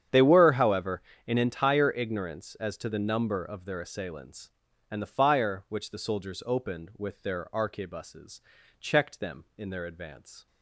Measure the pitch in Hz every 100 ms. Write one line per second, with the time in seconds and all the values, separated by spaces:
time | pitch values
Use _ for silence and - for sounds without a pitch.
0 | _ 131 135 180 165 131 120 95 92 90
1 | _ - - 120 120 - 139 143 143 -
2 | 117 107 90 76 - - 110 - 117 107
3 | 104 113 113 98 82 92 92 90 87 -
4 | 95 76 65 - - _ _ _ _ 104
5 | 101 - 139 147 107 95 _ 107 - 104
6 | - 104 95 90 - 127 117 85 82 110
7 | 101 - 101 90 82 110 107 - 92 82
8 | - 78 73 - _ _ _ _ - 151
9 | - - 95 69 - - 101 92 87 85
10 | 80 67 - - _ _